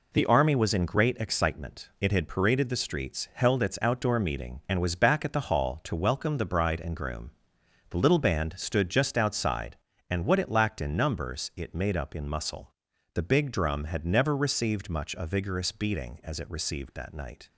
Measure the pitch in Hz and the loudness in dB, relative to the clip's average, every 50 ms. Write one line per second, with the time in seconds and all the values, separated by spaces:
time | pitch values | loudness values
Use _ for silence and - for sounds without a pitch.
0 | _ _ - - - - 117 131 151 156 143 127 110 101 107 95 87 - - 104 | _ _ 0 0 4 6 6 6 6 4 4 4 2 2 4 2 2 2 4 4
1 | 107 123 120 - 113 - - - 98 80 67 69 71 - - - - _ _ _ | 4 4 2 -2 -4 -4 0 2 2 0 0 -2 -12 -12 -12 -16 -20 _ _ _
2 | 101 98 104 95 78 - - 95 92 104 127 131 139 120 127 120 - - - 71 | 0 2 2 2 0 0 0 2 2 4 4 2 0 -2 -2 -4 -4 -4 -4 -6
3 | 67 64 - - - - _ - 127 123 131 127 113 95 - - - 117 123 - | -6 -6 -8 -10 -10 -10 _ 2 2 2 4 4 0 0 0 0 0 0 0 2
4 | - 123 120 117 101 82 69 65 64 62 64 64 - - 95 90 87 87 85 - | 0 0 2 2 2 0 -2 -2 -6 -8 -10 -12 -4 -2 0 2 2 0 2 4
5 | 117 120 147 151 - 156 - 147 131 - 87 71 65 64 65 - _ - 87 80 | 4 4 4 2 -2 -2 -4 -4 0 2 0 2 2 0 -4 -6 _ -6 -4 0
6 | 87 107 131 - - 156 151 131 110 85 92 85 82 82 80 - 85 85 82 73 | 2 0 0 0 -2 -4 -2 -2 -2 0 2 2 2 2 0 -2 -2 -6 -4 -4
7 | 76 64 58 57 57 - - _ _ _ _ _ _ _ _ _ _ _ - 87 | -4 -6 -6 -8 -10 -14 -16 _ _ _ _ _ _ _ _ _ _ _ 0 4
8 | 101 147 175 160 127 107 82 76 78 80 - - - - - 107 98 90 - 131 | 6 6 6 6 4 2 2 2 0 -2 -4 -8 -8 0 0 0 0 4 2 2
9 | 139 - - 120 110 104 95 - - 78 60 55 55 57 - _ _ _ _ _ | 2 2 0 0 0 0 -2 0 -2 -2 -2 -2 -6 -10 -12 _ _ _ _ _
10 | _ _ 90 87 85 - 185 98 90 - - 110 110 107 - - 76 73 73 92 | _ _ -2 -2 2 2 2 2 2 0 2 2 2 2 0 -4 -4 -2 0 0
11 | 131 151 117 87 69 62 64 - - - _ - 82 - - 82 95 104 95 82 | 0 0 0 -2 -4 -6 -6 -8 -10 -10 _ -10 -10 -8 -4 -2 -2 0 0 -2
12 | 69 - - 78 73 71 76 76 - - - - - - _ _ _ _ _ _ | -4 -4 -8 -8 -6 -4 -4 -4 -4 -6 -8 -10 -14 -18 _ _ _ _ _ _
13 | _ _ _ 90 85 90 131 147 147 135 - - 85 76 73 73 73 76 92 76 | _ _ _ -4 0 2 2 2 2 0 -2 0 0 0 0 -2 -4 -4 -4 -4
14 | 76 85 92 117 139 151 147 135 143 139 - - 120 110 107 101 - - 85 76 | -2 2 2 4 4 2 0 0 0 -2 0 -2 0 0 -2 -2 -4 -4 -4 -4
15 | 73 - - - 92 85 95 98 98 98 92 90 90 - - - 107 107 104 78 | -4 -6 -8 -8 -4 -2 -2 -2 -2 -2 -4 -4 -4 -4 -4 -4 -4 -2 -2 -4
16 | 64 60 62 - - - 78 78 - - - 78 - - 82 71 67 - _ 69 | -6 -8 -12 -12 -10 -8 -8 -8 -8 -8 -8 -6 -6 -4 -4 -6 -8 -8 _ -12
17 | 62 - - 76 69 60 57 _ - _ _ | -12 -10 -10 -10 -10 -10 -12 _ -20 _ _